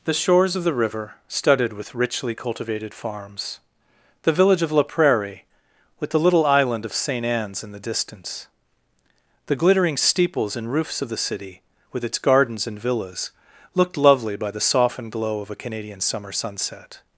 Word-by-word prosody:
The 160 - 0
shores 180 +3 +4
of 185 - -3
the 170 -2 +1
river, 110 -3 -3
studded 130 -6 +2
with 105 0 -11
richly 125 0 -2
cultivated 110 -2 -6
farms; 100 -1 -8 0.6
the 160 - +4
village 185 +1 +4
of 160 - -1
La 150 -1 +5
Prairie, 130 - +2 0.6
with - - -5
the 155 - +2
little 170 0 +5
island 135 -6 +3
of 110 - -8
Saint 125 -4 -1
Anne's 115 -5 -2
in 105 - -12
the 100 - -13
distance; 110 -3 -5 1.0
the 145 - 0
glittering 175 -1 +3
steeples 175 - +2
and 115 +1 -6
roofs 155 -2 -1
of 130 - -7
the 115 - -3
city, 95 -2 -5 0.3
with 125 -1 -5
its 115 - -1
gardens 130 -6 +3
and 105 -3 -8
villas, 110 -7 -3 0.4
looked 180 -1 +2
lovely 135 -8 +5
by 105 -1 -4
the 105 +1 -5
softened 125 -3 +2
glow 110 -2 -3
of 105 +1 -11
a 105 - -9
Canadian 105 -4 -8
summer 100 +1 -2
sunset. 100 0 -5
120 Hz, 170 wpm, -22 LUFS, 105-145 Hz, 1.0 s, La